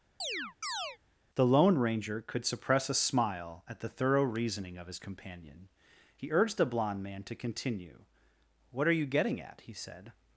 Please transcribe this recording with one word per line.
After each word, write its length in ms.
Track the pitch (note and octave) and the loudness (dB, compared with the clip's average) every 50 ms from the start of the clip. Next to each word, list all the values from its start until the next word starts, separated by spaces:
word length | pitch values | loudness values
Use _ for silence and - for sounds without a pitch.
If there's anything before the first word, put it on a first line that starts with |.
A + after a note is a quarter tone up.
| _ _ _ _ - C#5 A#4 D#4 C#4 C6+ A#5 _ C6+ C6+ G#5+ G#5 F5+ D5+ B4+ - _ _ _ _ _ _ _ | _ _ _ _ -6 -4 -4 -4 -4 -6 -10 _ -8 -6 -4 -4 -4 -6 -8 -12 _ _ _ _ _ _ _
The 120 | - C3 | 2 4
Lone 320 | B2 C3 C#3 E3 G3+ F#3+ C#3 | 6 6 8 8 6 6 4
Ranger 420 | A#2+ A2+ A2+ A2 G2+ G#2+ G#2 A2+ | 2 2 0 -2 -2 -4 -6 -6
could 240 | A2 - - A#2+ - | -6 -4 -4 -2 -2
suppress 460 | - B2 A2+ - - C3 C3+ - - | -2 -6 -4 2 2 2 2 2 0
a 40 | C3 | -2
smile 720 | - - - - B2+ A#2 G#2 F#2+ F2 F2 E2+ E2 F2+ _ | 0 0 2 2 2 2 2 -2 -4 -8 -8 -10 -14 _
at 140 | - A2+ - | -12 -10 -8
the 80 | - A2 | -8 -8
thorough 340 | - - C3+ C3 C3+ C#3 | -4 0 2 4 4 4
reasoning 540 | C#3 B2+ G#2+ A2+ A#2+ A2+ G2 G#2+ F#2+ F2+ F2+ | 4 2 0 0 0 -2 -2 -4 -6 -8 -8
of 100 | F2 E2+ | -10 -10
his 120 | F2 F2+ - | -10 -10 -10
companion. 720 | - G2+ F#2 - - F#2+ F2+ F2 E2 D2 C#2+ E2+ F#2+ - _ _ _ _ - - _ _ _ | -10 -10 -10 -10 -10 -12 -12 -12 -14 -16 -16 -18 -20 -20 _ _ _ _ -20 -20 _ _ _
He 160 | _ - D3 | _ -6 2
urged 280 | D#3 E3+ A3 G#3+ - - | 4 4 4 4 4 2
the 80 | E3+ | 2
blond 360 | B2+ A#2+ A#2 A2 G#2 G2+ G2 | 4 4 0 2 0 0 -4
man 200 | G2 G2 G2 F#2+ | -6 -6 -8 -8
to 120 | G2 - A2+ | -8 -8 -8
continue. 640 | - - A#2+ A2 - - C3+ A2+ G2 F2+ E2 C2 - G#2 _ _ _ _ _ _ _ _ _ _ _ _ _ | -4 -4 -4 -4 -2 -2 -2 -2 -2 -6 -12 -16 -20 -20 _ _ _ _ _ _ _ _ _ _ _ _ _
"What 160 | - B2+ D3 | -4 0 2
are 120 | E3 E3 D#3+ | 2 2 2
you 80 | D3+ | 0
getting 340 | C3+ C3 C#3+ G3 A#3 D3+ F2+ | 2 2 2 2 2 -2 -4
at?" 220 | - - - - | -6 -12 -16 -16
he 100 | - - | -16 -14
said. 400 | G#2+ - - - F2+ F2+ G2+ A#2 - _ _ _ _ | -12 -12 -12 -12 -12 -14 -16 -18 -20 _ _ _ _